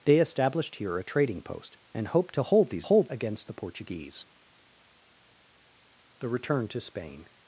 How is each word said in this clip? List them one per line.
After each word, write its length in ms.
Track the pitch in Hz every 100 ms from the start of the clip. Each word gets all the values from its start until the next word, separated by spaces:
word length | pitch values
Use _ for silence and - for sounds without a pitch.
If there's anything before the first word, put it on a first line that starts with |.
They 120 | - 151
established 580 | 160 - 131 160 143
here 220 | - 104 87
a 60 |
trading 380 | - 147 139 87
post 360 | - - - - _
and 140 | 113 107
hoped 280 | 165 175
to 100 | -
hold 260 | 131 214 175
these 180 | 90
hold 260 | - 208 -
against 380 | 123 110 107 -
the 60 |
Portuguese. 720 | - 92 - 101 87 71 - - _ _ _ _ _ _ _ _ _ _ _ _ _ _ _ _ _ _ _
The 80 | 123
Return 400 | 120 - 143 110
to 120 | 117
Spain. 480 | - 101 78 71 82 _